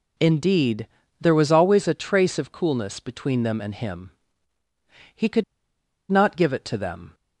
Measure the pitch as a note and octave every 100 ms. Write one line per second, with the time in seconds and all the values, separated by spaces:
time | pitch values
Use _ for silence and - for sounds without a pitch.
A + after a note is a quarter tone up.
0 | _ _ E3 D#3+ F3 F#3+ B2+ A2 A2 _
1 | _ _ E3+ D#3 D3 D#3+ F#3 G3+ F3+ D3+
2 | - G3+ F#3 - C#3 - E3+ B2+ G2+ -
3 | - - C#3+ B2+ A2+ A2 G#2 G2+ A2+ F2
4 | F#2 _ _ _ _ _ _ _ _ _
5 | - _ A3 A3+ G3+ _ _ _ _ _
6 | - G3 G3+ - D#3+ C3+ - A2 F#2+ F2+
7 | E2+ _ _ _